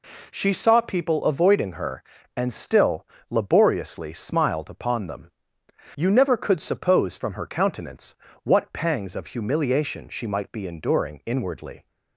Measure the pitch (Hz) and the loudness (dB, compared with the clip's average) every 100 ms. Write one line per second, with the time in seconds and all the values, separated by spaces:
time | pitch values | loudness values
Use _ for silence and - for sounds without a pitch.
0 | - - - - 196 190 233 233 233 180 | -20 -20 -14 -2 0 2 4 4 2 -4
1 | 165 156 - 139 180 196 101 82 76 65 | 0 0 0 4 4 4 0 -4 -6 -8
2 | _ - _ - 123 - - 214 107 82 | _ -20 _ -4 -4 -4 0 4 4 0
3 | _ _ _ 117 101 180 208 95 78 - | _ _ _ -2 4 6 6 2 -4 -8
4 | 80 82 - 165 143 80 78 - 120 120 | -8 -8 -4 0 0 0 -6 -8 -4 -4
5 | 90 65 78 _ _ _ _ _ - - | -4 -10 -14 _ _ _ _ _ -18 -2
6 | 180 214 277 233 - 175 - 123 - 180 | 2 4 4 2 2 0 0 -2 4 4
7 | 98 - 113 101 85 - 196 - 76 65 | 2 -4 -6 -6 -8 -2 -2 -2 -12 -12
8 | - - - - 117 190 - - 170 135 | -16 -18 -20 -12 2 2 2 -6 -2 -2
9 | 98 98 - 123 107 151 135 135 151 - | -4 -8 -8 -6 -2 0 2 0 0 -8
10 | 60 - 113 101 - 107 95 82 120 151 | -10 -8 -2 -4 -4 -6 -6 -4 0 0
11 | 76 76 - 127 95 80 73 65 _ _ | -2 -8 -4 -2 -2 -6 -10 -14 _ _
12 | _ | _